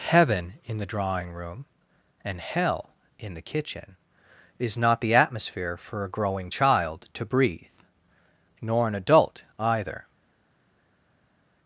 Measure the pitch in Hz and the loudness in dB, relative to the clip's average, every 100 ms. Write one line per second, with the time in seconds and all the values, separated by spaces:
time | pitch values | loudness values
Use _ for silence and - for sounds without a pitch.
0 | - 170 151 95 87 110 - 107 101 107 | 6 6 6 2 -4 -12 -8 -6 -4 -2
1 | 95 92 87 87 85 95 139 _ _ _ | -2 -2 -4 -8 -10 -10 -16 _ _ _
2 | _ _ - 90 - 175 175 85 - _ | _ _ -10 -8 -6 -2 0 -2 -6 _
3 | _ _ 107 85 - 151 147 - - 90 | _ _ -12 -12 -6 -6 -6 -12 -16 -20
4 | _ _ _ - _ _ 120 117 117 117 | _ _ _ -20 _ _ -4 2 2 4
5 | 110 117 151 113 - - 87 87 - 107 | 4 6 4 0 -6 -6 -6 -6 -10 -8
6 | 98 113 101 98 92 - 135 117 82 82 | -6 -2 -2 -2 -6 0 2 4 0 -8
7 | - - 110 127 127 80 - _ _ _ | -16 -12 -2 2 2 0 -16 _ _ _
8 | _ _ _ _ _ _ 113 117 113 101 | _ _ _ _ _ _ -2 0 0 -2
9 | 95 156 101 - - - 113 113 92 - | 6 6 6 -4 -20 -4 -2 0 -4 -10
10 | - _ _ _ _ _ _ _ _ _ | -16 _ _ _ _ _ _ _ _ _
11 | _ _ _ _ _ _ | _ _ _ _ _ _